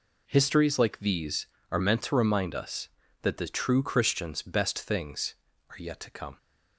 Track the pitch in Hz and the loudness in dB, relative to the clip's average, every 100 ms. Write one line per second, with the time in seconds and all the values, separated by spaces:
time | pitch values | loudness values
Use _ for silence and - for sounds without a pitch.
0 | _ _ _ 139 139 151 147 139 113 - | _ _ _ 4 6 4 4 4 2 2
1 | 101 90 76 - - _ _ 90 92 113 | 0 0 -2 -6 -8 _ _ 0 2 2
2 | - 135 110 104 92 - - - - _ | 2 2 4 2 0 -6 -8 -10 -12 _
3 | _ _ 101 - - - - 127 139 127 | _ _ -2 -2 -6 -4 2 2 2 0
4 | 113 - 85 76 - 101 98 - - 104 | 0 -2 -6 -8 -4 -2 -2 -4 -4 -4
5 | 76 71 - - _ _ _ - 85 78 | -4 -8 -8 -10 _ _ _ -12 -10 -10
6 | - - 71 - _ _ _ | -14 -12 -12 -12 _ _ _